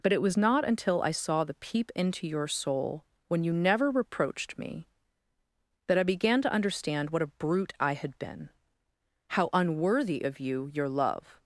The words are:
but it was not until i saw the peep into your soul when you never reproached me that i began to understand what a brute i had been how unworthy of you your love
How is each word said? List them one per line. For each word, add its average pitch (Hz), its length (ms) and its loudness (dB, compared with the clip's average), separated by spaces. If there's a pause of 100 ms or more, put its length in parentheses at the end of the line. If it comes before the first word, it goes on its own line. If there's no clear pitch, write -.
but 196 120 4
it 160 80 2
was 190 160 2
not 233 280 4
until 196 360 0
i 160 100 0
saw 160 320 0
the 156 100 -4
peep - 420 -4
into 180 320 -2
your 151 200 -2
soul 139 580 -4 (220)
when 170 160 0
you 170 100 0
never 196 380 2
reproached - 680 -2
me - 300 -10 (1000)
that 180 100 4
i 185 60 4
began 214 380 2
to 277 100 0
understand 156 580 0
what 160 120 0
a 156 60 0
brute 175 520 -2
i 143 140 2
had 143 240 -8
been - 320 -12 (840)
how 185 220 2
unworthy 180 720 2
of 139 180 -4
you 131 320 -2
your 143 160 -2
love 135 560 -2